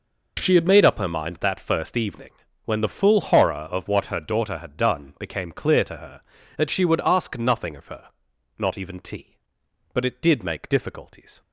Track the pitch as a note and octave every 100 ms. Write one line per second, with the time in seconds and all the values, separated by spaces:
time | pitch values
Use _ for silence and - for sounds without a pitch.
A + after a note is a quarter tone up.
0 | _ _ _ - - F3+ E3+ G3+ D3+ -
1 | F#2 E2 D#2 F2 G2 F#2 - F2 D#2+ A#2+
2 | A2 F2 B1+ _ _ _ - A2 G#2+ -
3 | G3+ G#3+ - D#3+ F2+ D2+ D#2 F#2 F#2 G2+
4 | - F2+ D2+ G#2+ G#2+ E2 D#2+ D2+ A#2 D2+
5 | C#2+ _ - G2+ F2 - D3+ C#3 G2 D#2
6 | D#2 - _ _ - - D3+ - F3 D#3+
7 | D#3 F#3 - A#2+ A#2+ A#2 E2+ C#2+ - -
8 | - _ _ _ _ - G2+ G2 F#2 F#2
9 | - G#2 - _ _ _ _ _ _ -
10 | B2 _ E3 C3 F2+ D#2+ - C3+ - -
11 | C#2 - - - _